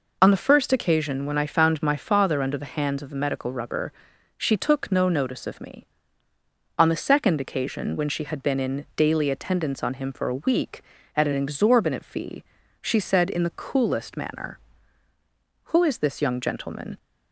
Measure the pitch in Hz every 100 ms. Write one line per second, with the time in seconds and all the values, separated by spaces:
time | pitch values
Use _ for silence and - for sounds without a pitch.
0 | _ _ 196 196 - 285 - 254 - 160
1 | 147 135 143 147 147 - 160 156 151 147
2 | - 202 190 147 135 135 143 - 143 143
3 | 139 139 143 143 123 131 120 - 87 _
4 | - _ _ _ - 208 - 302 - 185
5 | 185 160 131 127 - - - - _ _
6 | _ _ _ _ _ _ _ - 165 160
7 | - 285 196 151 139 135 131 - 131 160
8 | 151 - 147 143 143 135 131 139 - -
9 | 156 160 147 135 - 185 151 135 123 127
10 | 135 - 127 127 262 220 - - _ -
11 | _ - 147 139 139 139 214 247 165 127
12 | - - - - _ _ _ _ - 220
13 | - 185 175 175 170 - - 269 220 117
14 | - - 139 - - - _ _ _ _
15 | _ _ _ _ _ _ - 349 349 -
16 | 143 - 135 123 123 - - - - 101
17 | _ _ _